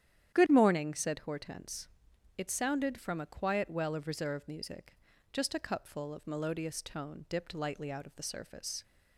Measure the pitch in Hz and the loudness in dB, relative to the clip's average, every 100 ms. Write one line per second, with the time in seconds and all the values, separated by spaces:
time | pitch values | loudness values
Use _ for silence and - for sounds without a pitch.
0 | _ _ _ - 349 269 214 170 151 151 | _ _ _ 6 10 10 10 8 0 -2
1 | 165 151 - 147 - - - - - - | -2 -2 -4 -8 -8 -12 -10 -12 -12 -20
2 | - - - - 185 - 247 285 277 254 | -20 -20 -14 -10 -6 0 0 2 0 -2
3 | - 170 151 - 190 202 - 165 156 156 | -6 -4 -6 -2 0 2 0 0 0 -2
4 | 151 151 151 143 - 156 - - - - | -4 -4 -2 -4 -6 -10 -10 -12 -14 -20
5 | - - _ - 269 311 - 202 - 151 | -20 -20 _ -2 -2 -2 -4 -6 -4 -8
6 | 147 151 - 151 156 165 160 - - 160 | -6 -8 -6 -4 -2 -2 -4 -6 -8 -8
7 | 143 156 151 170 170 165 151 - 147 139 | -8 -10 -4 -4 -4 -4 -4 -4 -6 -6
8 | 147 - - - - - - - - _ | -10 -10 -8 -8 -10 -10 -8 -8 -10 _
9 | _ | _